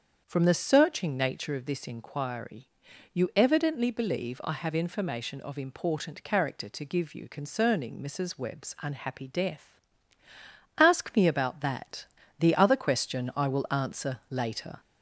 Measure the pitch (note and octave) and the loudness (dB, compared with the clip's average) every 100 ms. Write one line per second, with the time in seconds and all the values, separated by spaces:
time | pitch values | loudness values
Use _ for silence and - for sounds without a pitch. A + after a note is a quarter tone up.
0 | _ _ _ F3 F3 F3 - C4+ D#4 - | _ _ _ 4 4 4 6 6 6 2
1 | E3 C3 C3 - - C#3 B2+ C#3 - A#2 | -4 0 -2 -2 -6 -6 -4 -6 -6 -12
2 | - C#3+ B2+ A#2+ A2+ A2+ - _ - - | -8 -6 -4 -6 -10 -16 -20 _ -20 -20
3 | - F3 F3+ - B3+ D#4 D#4+ D4+ A#3+ A#3 | -6 0 2 4 4 4 2 0 -2 -2
4 | A3+ B2+ A#2+ B2 - D3+ E3 D#3+ E3+ - | -2 -2 -4 -6 -6 -4 -2 -2 -2 -4
5 | F3+ A#2+ - C#3 - C#3 C3+ - F3 D#3 | -4 -4 -8 -10 -10 -8 -10 -4 -4 -2
6 | - - - G#3 C#3+ - G#2 - D3 F3 | -6 -12 -2 0 0 -4 -14 -10 -4 -2
7 | D#3 - A2 - C#3+ - A3+ G3+ A#2+ C#3+ | -2 -10 -12 -10 -8 0 2 2 -2 -8
8 | C#3+ - F3+ - A#2 C#3+ - - D3+ C#3+ | -10 -6 -8 -6 -8 -8 -16 -8 -8 -6
9 | C3+ - C3 F3 F#3 D#3 - _ _ _ | -8 -8 -6 -4 -4 -6 -20 _ _ _
10 | _ _ _ - - - _ - D#4+ F4 | _ _ _ -20 -20 -20 _ 6 6 6
11 | - - F3 C#3+ C3 D3 C#3 B2+ - - | 0 4 4 4 -2 -2 -4 -4 -8 -16
12 | - _ _ _ E3 - G3 C4+ - B2 | -16 _ _ _ 4 6 6 6 2 0
13 | - C3 B2 - C#3 C3+ - C#3 C3+ - | -2 -4 -4 0 0 0 0 -2 -2 -4
14 | C#3 B2 _ B2+ A#2 A2 - - _ _ | -6 -8 _ -4 -4 -6 -12 -18 _ _